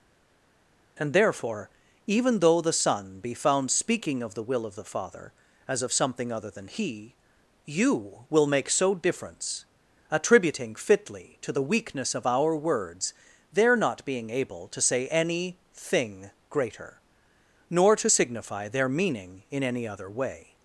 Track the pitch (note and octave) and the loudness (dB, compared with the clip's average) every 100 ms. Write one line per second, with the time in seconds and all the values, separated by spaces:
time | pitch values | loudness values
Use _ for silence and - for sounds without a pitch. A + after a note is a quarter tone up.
0 | _ _ _ _ _ _ _ _ _ - | _ _ _ _ _ _ _ _ _ -6
1 | D3+ D3+ G#3 - A#2+ G#2 F#2 _ _ _ | 2 4 4 2 -6 -6 -10 _ _ _
2 | - G#3 B3+ A3 E3 E3+ E3 - D#3+ G#2+ | 0 2 2 6 6 6 2 0 0 0
3 | G2 F#2+ A#2+ A#2+ D3+ C#3 C3+ - - A3+ | -4 -10 -8 0 2 2 2 -2 0 -2
4 | E3+ C3 A#2 A2+ A2 B2+ A2 G2+ F#2+ A2+ | 0 -4 -4 -8 -2 -2 -2 -10 -8 -6
5 | G2+ - - _ _ _ - C3 B2 - | -6 -12 -18 _ _ _ -6 -4 -2 0
6 | C#3+ B2 A#2+ A2+ G2+ G2+ G2 - G3 G#2+ | 0 -2 -6 -6 -8 -14 -12 -6 -6 -6
7 | A2 _ _ _ _ _ - D3+ C4 E3 | -14 _ _ _ _ _ -8 0 2 2
8 | G2+ G2 A#2+ D#3 D3 C#3 - - F#3 F#3+ | -4 -18 2 4 4 2 0 0 0 2
9 | F3+ - F#2+ - - - - _ _ _ | -2 -2 -10 -10 -10 -10 -14 _ _ _
10 | _ D#3 - A#3 F3 - A2+ A2 - G3+ | _ -2 6 6 6 -2 -10 -10 4 4
11 | - G2 F2 _ - C#3+ C3+ A3 A3+ C#3 | 2 -14 -16 _ -4 -2 2 0 0 -6
12 | B2 B2+ B2 B2+ D#3+ D#3 D#3+ B2+ F2 F2+ | -4 -2 0 2 2 0 0 0 -2 -8
13 | - - - _ _ E3+ A#3 A#3+ D3 A2 | -8 -8 -20 _ _ 2 4 6 2 0
14 | - B2+ A2+ B2+ C3 F2 F#2+ - - B2+ | -6 -6 -2 -2 -2 -6 -12 0 2 2
15 | C3 D#3+ E3 E3+ F3+ F3 _ - - F3 | 0 0 0 -2 -4 -10 _ -20 0 0
16 | A2+ F#2+ G2+ _ _ D3 A#2 - - - | 0 -8 -18 _ _ -2 -2 -6 -18 -20
17 | _ _ _ _ _ _ _ E3+ F#3+ G#3+ | _ _ _ _ _ _ _ 4 4 4
18 | A3+ - C#3+ A2+ - G2+ G#2 C3+ C3 C#3+ | 2 2 0 -2 -8 -8 -4 0 0 2
19 | G3 A2+ F2+ F#2+ _ C#3 C3 B2 A2+ G2+ | 0 -2 -8 -20 _ -4 -2 -2 -6 -8
20 | F#2+ A2 B2+ D#2+ - _ | -10 -6 -6 -6 -18 _